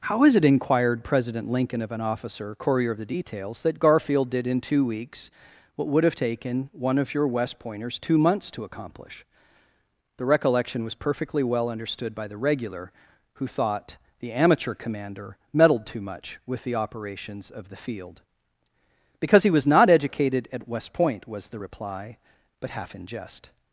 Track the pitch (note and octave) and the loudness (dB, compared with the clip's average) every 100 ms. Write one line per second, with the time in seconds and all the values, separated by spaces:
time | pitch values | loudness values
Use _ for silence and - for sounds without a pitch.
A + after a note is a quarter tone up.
0 | - A3 D4 A3+ D3+ C3+ - B2+ B2 A#2 | -4 4 6 8 6 4 4 2 2 0
1 | - C#3 A#2+ A2+ A2+ B2+ B2+ A#2 A2 A2+ | 0 0 0 -8 -4 -2 -2 -4 -6 -4
2 | A2 A2 A#2 - G#2 A2 - C3 A#2+ G#2+ | -4 -4 -8 -10 -10 -4 0 0 0 -4
3 | G#2+ F3 - G#2 G2 A#2 D#3+ D#3 D#3 D#3 | -6 -8 -8 -10 -10 -4 -4 2 4 4
4 | - C#3+ B2+ B2+ B2 B2+ - D3 B2+ A2 | 4 0 2 -2 0 -2 2 0 2 -2
5 | B2 - - _ - - _ - D3+ C#3+ | -8 -12 -14 _ -20 -20 _ -8 0 2
6 | D#3+ - B2 A#2 B2+ B2+ C3+ - B2+ C3+ | 2 0 -4 -4 -4 -4 -6 -4 0 0
7 | C3+ D3 C#3+ A#2+ A#2+ - A#2 G#2 A#2+ - | 0 0 0 0 -2 -6 -12 -10 -8 -8
8 | - D#3+ D#3+ G3+ - - G#2+ - F#2 - | 2 4 4 2 -6 -10 -12 -12 -14 -14
9 | - - _ _ _ _ _ _ _ _ | -18 -20 _ _ _ _ _ _ _ _
10 | _ - B2+ D3 C#3 B2 A#2+ A#2 A2+ - | _ -6 2 4 4 2 0 -6 -6 -4
11 | D3 C#3+ D#3 D3+ B2+ A#2+ A#2 A2+ A2+ - | -4 -2 -2 -2 0 0 -2 -6 -8 -6
12 | A#2 G#2+ G#2+ G#2 C3+ D3 A2 F2+ F2+ _ | -6 -8 -10 -2 0 0 -4 -10 -12 _
13 | _ _ _ - C3 - A2+ G#2 - - | _ _ _ -8 -6 -2 -2 -2 -8 -20
14 | _ _ A#2+ A#2 E3+ D#3+ - G#2 A#2+ G#2+ | _ _ -8 2 4 4 0 -6 -8 -8
15 | G2+ G2+ G#2 - _ D3 D#3+ A#2+ G#2+ A2+ | -10 -12 -14 -18 _ 6 8 6 -2 -10
16 | G2 F2+ - - - B2+ B2+ A#2 G#2+ A#2 | -8 -10 -14 -16 -10 -8 -4 -4 -6 -8
17 | G#2 G2 - G#2 - A2+ F#2+ G2 - G#2+ | -10 -10 -12 -12 -14 -16 -16 -12 -10 -10
18 | F2+ E2+ _ _ _ _ _ _ _ _ | -12 -18 _ _ _ _ _ _ _ _
19 | _ _ D#3 G3+ G#3 D#3+ C#3 D#3 A3 E3 | _ _ 6 6 8 4 6 6 8 6
20 | C#3 - C#3 B2+ A2+ B2 - A#2 - - | 4 -2 0 0 -4 -12 -6 -8 -8 -2
21 | E3 G#2+ - G#2 - A2 G2 - G2+ F#2+ | -2 -2 -10 -12 -10 -12 -12 -10 -10 -10
22 | G#2+ A2+ _ _ _ _ B2 - F#2 F#2 | -12 -18 _ _ _ _ -10 -8 -10 -14
23 | F2 A2 F2+ - - _ _ | -12 -12 -12 -16 -20 _ _